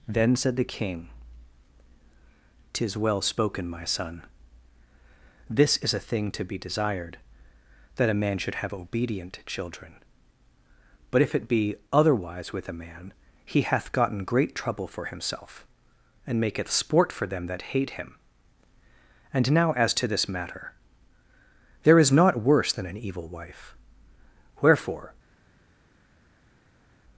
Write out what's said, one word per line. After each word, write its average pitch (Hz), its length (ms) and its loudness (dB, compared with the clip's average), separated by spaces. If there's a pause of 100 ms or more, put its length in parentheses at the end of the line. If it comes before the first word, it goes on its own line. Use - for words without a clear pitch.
Then 113 280 4
said 127 220 0
the 127 80 0
King: 87 460 -6 (1600)
"'Tis 110 220 -2
well 104 260 2
spoken, 98 460 -2
my 85 160 -8
son. 85 400 -6 (1300)
This 135 280 4
is - 160 -4
a 101 60 -2
thing 104 320 -2
to 98 140 -6
be 98 120 -8
desired, 92 600 -4 (760)
that 120 140 2
a 104 100 0
man 101 180 0
should - 180 -6
have - 160 -6
obedient 98 760 -4
children. 85 500 -10 (1160)
But 127 100 6
if 131 120 2
it 113 140 -2
be 107 280 2 (160)
otherwise 101 640 2
with 92 160 -6
a 87 40 -8
man, 82 400 -12 (300)
he - 180 2
hath - 300 -2
gotten 110 320 0
great 127 300 0
trouble 104 340 -6
for - 180 -10
himself, - 600 -10 (600)
and 120 140 0
maketh 107 320 -2
sport - 400 2
for - 140 -4
them 90 220 -6
that 90 260 -8
hate 135 180 0
him. - 240 -12 (1160)
And 127 180 2
now 165 220 4
as 117 220 2
to 120 120 0
this 101 220 -2
matter. - 440 -8 (1080)
There 165 160 10
is 135 120 6
naught 156 280 6
worse 127 320 4
than 98 140 -4
an 90 120 -8
evil 92 300 -8
wife. 82 480 -14 (840)
Wherefore - 520 2 (2000)